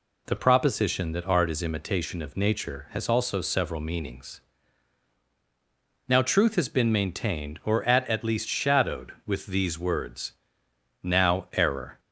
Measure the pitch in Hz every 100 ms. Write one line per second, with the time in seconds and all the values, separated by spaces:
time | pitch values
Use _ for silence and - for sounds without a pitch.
0 | _ _ - 107 - 127 139 - 98 -
1 | 82 85 92 92 85 78 85 78 - 95
2 | 82 85 73 - 101 107 - 69 73 -
3 | - 120 - 98 85 - 82 80 80 85
4 | 71 62 - - _ _ _ _ _ _
5 | _ _ _ _ _ _ _ _ _ _
6 | - 127 123 - 226 190 139 135 113 107
7 | 98 - 110 80 73 78 - 110 120 127
8 | 127 110 113 110 - - 139 143 92 69
9 | 64 - - 95 - 95 90 82 90 80
10 | 62 - - _ _ _ _ _ _ _
11 | 90 90 90 92 - - 80 67 67 -
12 | _